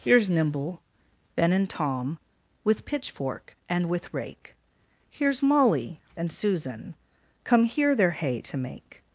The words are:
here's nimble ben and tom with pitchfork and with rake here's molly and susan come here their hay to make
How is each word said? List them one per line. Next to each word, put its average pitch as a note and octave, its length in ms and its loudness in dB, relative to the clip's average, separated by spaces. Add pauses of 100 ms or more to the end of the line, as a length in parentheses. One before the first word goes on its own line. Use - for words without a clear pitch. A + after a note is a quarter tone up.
here's A#3 300 4
nimble D#3 500 0 (540)
ben E3+ 160 2
and F#3+ 180 2
tom C#3 480 -2 (460)
with G#3+ 220 0
pitchfork - 680 -6 (140)
and F3 180 0
with E3+ 240 -4
rake - 440 -10 (560)
here's C#4 320 -2
molly A3+ 560 2 (160)
and E3+ 180 -4
susan D#3 640 -4 (500)
come A#3 200 6
here C#4+ 300 0
their F3+ 220 2
hay B2+ 240 -2
to - 160 -8
make - 460 -10 (120)